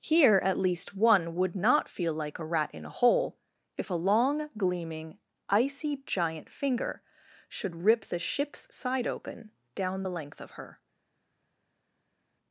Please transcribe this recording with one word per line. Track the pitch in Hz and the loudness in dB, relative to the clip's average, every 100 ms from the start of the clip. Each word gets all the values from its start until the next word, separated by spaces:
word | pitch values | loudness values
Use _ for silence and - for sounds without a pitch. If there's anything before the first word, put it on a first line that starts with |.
Here | - 330 269 196 | 2 4 6 6
at | 190 185 | 2 2
least | 190 175 - | 0 0 -6
one | 190 226 196 170 | 0 4 4 2
would | 170 185 | 0 0
not | 170 202 294 - | 2 2 2 0
feel | - 170 | -4 -2
like | 156 151 - | -2 -4 -6
a | |
rat | 160 160 151 | -4 -2 -2
in | 160 | -6
a | 156 | -10
hole | - 247 175 135 - _ _ _ - | 2 4 4 0 -6 _ _ _ -8
if | - | -4
a | 175 | 0
long, | 180 214 254 302 302 214 | 2 2 2 0 -4 -2
gleaming, | 185 180 165 156 160 - _ _ - | -2 0 -4 -6 -8 -12 _ _ 0
icy, | 208 269 - 302 277 - | 2 2 -2 -4 -4 -4
giant | - 170 160 - | -2 -2 -2 -12
finger | - 277 254 135 - _ _ - - _ | -4 -2 0 -2 -6 _ _ -20 -20 _
should | - 180 165 | -6 -4 2
rip | 185 226 - | 2 2 0
the | 175 | -6
ship's | - - 285 - - | -4 -2 -4 -4 -14
side | - 254 262 143 | -8 -4 -2 -2
open | 127 - - - _ _ - | -4 -8 -10 -14 _ _ -4
down | 185 190 | -2 -2
the | 185 | -2
length | 175 147 - | -4 -6 -12
of | 113 | -14
her. | - 120 - _ _ _ _ _ _ _ _ _ _ _ _ _ _ _ _ _ | -12 -14 -16 _ _ _ _ _ _ _ _ _ _ _ _ _ _ _ _ _